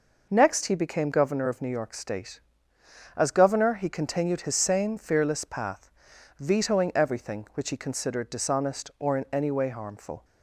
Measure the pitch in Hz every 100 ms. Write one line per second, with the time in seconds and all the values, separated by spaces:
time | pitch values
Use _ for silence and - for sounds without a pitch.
0 | _ _ _ 202 302 - - 180 165 175
1 | 147 147 139 143 131 120 131 120 110 -
2 | - 101 - - _ _ _ _ _ -
3 | - - 147 - 190 214 226 208 175 -
4 | 151 - 170 175 - - - 190 208 220
5 | - 156 151 151 - - 104 95 - _
6 | - - - _ 139 208 208 202 180 -
7 | 151 120 - 107 107 - - 135 - 127
8 | 131 123 117 120 - 139 139 135 - _
9 | 143 135 135 143 147 139 131 117 104 104
10 | - 76 _ _